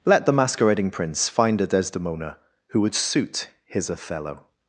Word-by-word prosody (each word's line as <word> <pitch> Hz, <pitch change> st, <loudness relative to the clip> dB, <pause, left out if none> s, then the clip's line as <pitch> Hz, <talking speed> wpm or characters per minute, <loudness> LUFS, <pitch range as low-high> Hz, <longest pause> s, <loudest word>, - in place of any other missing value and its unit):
Let 200 Hz, +1 st, +5 dB
the 145 Hz, -, +5 dB
masquerading 110 Hz, -7 st, +3 dB
prince 80 Hz, -5 st, -1 dB
find 115 Hz, -3 st, +2 dB
a 95 Hz, -, +1 dB
Desdemona 85 Hz, -4 st, -3 dB, 0.3 s
who 110 Hz, -, 0 dB
would 105 Hz, +1 st, +1 dB
suit -, -, 0 dB, 0.2 s
his -, -, -3 dB
Othello! 75 Hz, -2 st, -8 dB
95 Hz, 155 wpm, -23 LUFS, 80-110 Hz, 0.3 s, Let